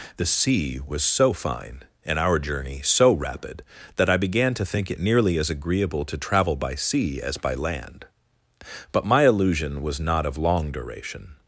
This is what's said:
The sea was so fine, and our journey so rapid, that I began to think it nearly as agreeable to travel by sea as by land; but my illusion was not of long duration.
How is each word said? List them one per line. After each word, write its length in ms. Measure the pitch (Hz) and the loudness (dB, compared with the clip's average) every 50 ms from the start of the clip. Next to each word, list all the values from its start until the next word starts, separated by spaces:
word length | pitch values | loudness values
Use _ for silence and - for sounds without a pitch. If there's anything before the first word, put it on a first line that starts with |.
| - - - | -20 -18 -6
The 80 | - 87 | -4 -2
sea 540 | - - - - 131 131 101 76 67 64 65 67 | -2 0 0 2 2 2 2 0 -2 -4 -6 -6
was 180 | 71 73 73 - | -6 -4 -2 -2
so 300 | - - - 131 127 | -2 4 4 4 4
fine, 540 | 101 - - 73 58 60 50 55 57 65 - _ _ _ _ | 2 0 -4 -6 -6 -6 -8 -14 -14 -16 -18 _ _ _ _
and 140 | - 78 78 | -2 0 2
our 200 | 82 90 87 76 | 2 2 2 2
journey 420 | 71 71 73 69 67 67 67 69 | 0 -2 -4 -4 -6 -8 -10 -6
so 300 | 69 - - - 127 127 | -2 -2 4 6 6 6
rapid, 500 | 104 71 69 65 65 - - - - - - _ - - - - - | 6 4 -2 -6 -6 -8 -12 -12 -12 -14 -16 _ -20 -20 -20 -10 0
that 120 | - 92 90 | 0 4 4
I 80 | 92 | 4
began 380 | 92 98 92 90 117 127 131 123 | 2 2 0 2 2 2 2 0
to 100 | - 101 | -2 -2
think 260 | - - 104 95 92 | -2 -2 -4 -2 -4
it 80 | - - | -4 -2
nearly 380 | 85 107 117 120 110 95 85 | 0 4 4 4 4 4 2
as 140 | 80 73 71 | 2 0 0
agreeable 540 | 76 71 71 82 90 98 101 85 78 73 73 | -2 -4 0 0 0 2 0 0 -2 -4 -4
to 100 | - - | -4 -6
travel 400 | 71 - - 101 98 92 85 73 | -8 -4 0 2 2 2 2 0
by 180 | 69 - 65 67 | -2 -2 -4 -4
sea 460 | 69 - - - 147 110 73 67 65 | -4 -4 -2 0 0 0 0 -4 -4
as 160 | - 67 69 | -6 -6 -6
by 180 | - - 69 65 | -4 -4 -4 -2
land; 520 | 65 71 85 85 65 58 - - - - - _ _ _ _ _ _ _ _ _ _ - - - - - - | -2 -2 -4 -4 -4 -8 -12 -16 -18 -20 -20 _ _ _ _ _ _ _ _ _ _ -18 -18 -16 -18 -16 -2
but 120 | - 98 - | -2 0 2
my 220 | 104 120 139 151 | 4 4 8 8
illusion 560 | 131 113 98 95 95 85 73 76 71 71 69 | 6 6 6 4 2 2 2 -2 -4 -4 -4
was 180 | 69 76 71 71 | -4 -4 -4 -2
not 240 | 78 80 82 80 76 | -2 0 0 0 0
of 120 | 73 69 | -2 -4
long 340 | 78 80 82 87 87 78 73 | 0 0 2 2 2 0 -2
duration. 640 | 69 65 60 60 57 - - - - 53 50 - - _ _ | -6 -6 -8 -8 -10 -10 -10 -12 -12 -12 -14 -18 -20 _ _